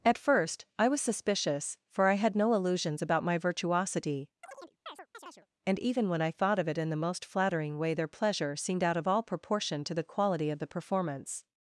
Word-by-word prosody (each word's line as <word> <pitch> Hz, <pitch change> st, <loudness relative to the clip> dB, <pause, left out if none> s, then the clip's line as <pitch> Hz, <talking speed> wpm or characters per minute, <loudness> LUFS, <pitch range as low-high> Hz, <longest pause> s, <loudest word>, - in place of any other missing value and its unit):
At 235 Hz, +1 st, +6 dB
first 265 Hz, -, +2 dB
I 220 Hz, -, +6 dB
was 290 Hz, +3 st, +2 dB
suspicious, 195 Hz, -, 0 dB
for 190 Hz, 0 st, +3 dB
I 195 Hz, -, +6 dB
had 215 Hz, +1 st, +2 dB
no 215 Hz, +2 st, +4 dB
illusions 180 Hz, -5 st, 0 dB
about 165 Hz, -1 st, +2 dB
my 175 Hz, -1 st, +2 dB
virtuosity, 170 Hz, -4 st, -1 dB, 1.3 s
and 190 Hz, 0 st, +2 dB
even 245 Hz, -3 st, 0 dB
when 170 Hz, -2 st, 0 dB
I 160 Hz, -, +2 dB
thought 190 Hz, +5 st, +1 dB
of 175 Hz, -2 st, 0 dB
it 155 Hz, -, -2 dB
in 160 Hz, -1 st, -1 dB
the 155 Hz, 0 st, -2 dB
most 175 Hz, +1 st, -3 dB
flattering 165 Hz, -6 st, -1 dB
way 160 Hz, +1 st, 0 dB
their 160 Hz, 0 st, -2 dB
pleasure 165 Hz, -7 st, -1 dB
seemed 180 Hz, +4 st, -2 dB
out 170 Hz, -1 st, +3 dB
of 170 Hz, -, -2 dB
all 195 Hz, +4 st, +3 dB
proportion 190 Hz, -5 st, -3 dB
to 170 Hz, -, -4 dB
the 165 Hz, -1 st, -2 dB
quality 175 Hz, -5 st, 0 dB
of 150 Hz, -, -5 dB
the 155 Hz, -, -5 dB
performance. 170 Hz, -4 st, -4 dB
175 Hz, 195 wpm, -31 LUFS, 160-200 Hz, 1.3 s, At